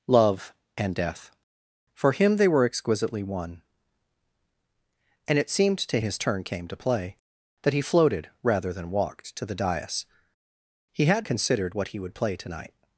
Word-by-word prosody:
Love 110 -6 +5 0.2
and 95 -3 -2
Death 85 -2 -4 0.6
for 140 -1 +3
him 205 +7 +4
they 205 -2 +7
were 145 -8 +5
exquisitely 110 -2 -1
one. 90 -4 -7 1.7
And 150 - +3
it 145 - +1
seemed 195 -1 +4
to 125 - 0
his 105 -4 -2
turn 95 -2 -1
came 85 -1 -7
to - - -10
play, 105 -7 -2 0.4
that 145 - +2
he 145 0 +1
floated, 165 -3 +3
rather 95 -6 +1
than 85 -3 -9
walked, 100 +2 -4
to - - -6
the - - -6
dais. - - -3 0.8
He 150 - +1
had 205 +7 +3
considered 100 -6 0
what 100 -2 -3
he 105 - -9
would 90 -1 -9
play 110 -6 -2
tonight. - - -11
110 Hz, 160 wpm, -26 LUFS, 95-145 Hz, 1.7 s, they